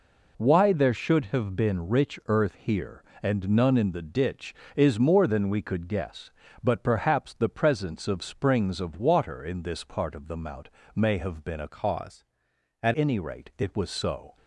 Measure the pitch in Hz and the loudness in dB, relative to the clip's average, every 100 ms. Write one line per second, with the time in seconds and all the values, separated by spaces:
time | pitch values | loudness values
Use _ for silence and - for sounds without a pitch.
0 | _ _ _ - 117 165 208 165 135 117 | _ _ _ -2 4 4 4 4 2 2
1 | - 160 113 135 104 92 110 92 85 123 | 2 2 2 -4 -2 0 0 0 0 0
2 | 143 - - 107 101 - - 101 62 - | 0 -6 -2 0 0 -2 -2 -2 -2 -14
3 | _ - 101 104 92 107 131 127 101 87 | _ -6 -2 -2 2 4 4 4 2 -2
4 | 78 110 127 78 - - - - 143 107 | -6 -2 -2 -4 -16 -20 -10 2 2 4
5 | 135 196 160 107 101 104 - 92 85 101 | 4 6 4 2 0 -2 -2 -6 -4 -6
6 | 69 - - _ - - 123 117 - 113 | -6 -12 -20 _ -20 -2 0 0 0 2
7 | - 143 - - 113 - 156 123 92 78 | 2 0 -2 -2 -2 2 0 2 -4 -6
8 | - 92 - - 139 127 95 90 87 80 | -4 -4 -6 -2 2 2 0 -2 -6 -2
9 | 127 170 104 64 76 92 85 82 - - | 2 2 0 -8 -8 -6 -6 -8 -6 -6
10 | 82 78 76 82 80 69 - _ - - | -6 -6 -10 -10 -8 -12 -18 _ -10 0
11 | 110 101 95 78 80 78 73 - 104 87 | 0 0 -4 -8 -10 -8 -10 -6 -4 -4
12 | - - _ _ _ _ _ _ 113 131 | -8 -18 _ _ _ _ _ _ -2 0
13 | 147 113 76 64 - - 101 - 87 - | 0 -2 -4 -12 -18 -8 -6 -4 -6 -4
14 | 85 67 - _ | -6 -6 -12 _